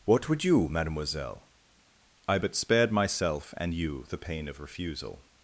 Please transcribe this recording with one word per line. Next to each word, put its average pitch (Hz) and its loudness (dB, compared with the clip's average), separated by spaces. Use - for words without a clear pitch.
"What 117 4
would 151 0
you, 147 6
mademoiselle? 76 -4
I 98 2
but 95 -2
spared 117 4
myself 95 0
and 85 -2
you 76 -4
the 82 -6
pain 78 -6
of 71 -12
refusal." 73 -8